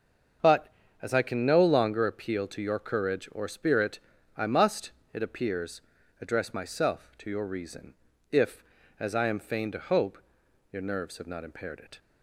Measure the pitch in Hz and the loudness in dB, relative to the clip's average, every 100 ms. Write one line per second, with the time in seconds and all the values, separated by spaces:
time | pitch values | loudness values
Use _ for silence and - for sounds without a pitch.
0 | _ _ _ _ 165 151 - _ _ _ | _ _ _ _ 4 4 0 _ _ _
1 | 110 127 123 120 123 160 180 139 110 110 | 0 0 2 0 4 6 6 6 2 2
2 | 107 - - 107 101 - 101 104 - 113 | -2 -2 -4 -2 -4 -6 -4 -4 -2 -2
3 | 95 95 - - 104 - 120 117 104 - | -2 -4 -8 -10 -10 -4 2 4 2 -4
4 | _ _ _ - 107 139 208 - - _ | _ _ _ -6 0 4 4 2 -14 _
5 | _ 113 110 - 120 90 85 - _ _ | _ -8 -6 -4 -4 -2 -6 -12 _ _
6 | _ _ 95 117 - 101 90 - 151 80 | _ _ -2 -2 -2 -8 -8 -2 -2 -2
7 | - - 104 101 101 92 82 73 71 _ | -14 -16 -8 -6 -6 -6 -8 -14 -18 _
8 | _ _ _ 147 113 - _ _ _ _ | _ _ _ 2 2 -2 _ _ _ _
9 | 110 113 117 104 - 113 107 113 - 180 | -4 0 0 -2 -4 -4 -4 -8 0 0
10 | 98 - _ _ _ _ _ 98 95 98 | 0 -6 _ _ _ _ _ -8 -4 -6
11 | 85 - 87 85 80 - 90 73 - - | -6 -12 -12 -10 -12 -12 -12 -12 -16 -20
12 | _ _ | _ _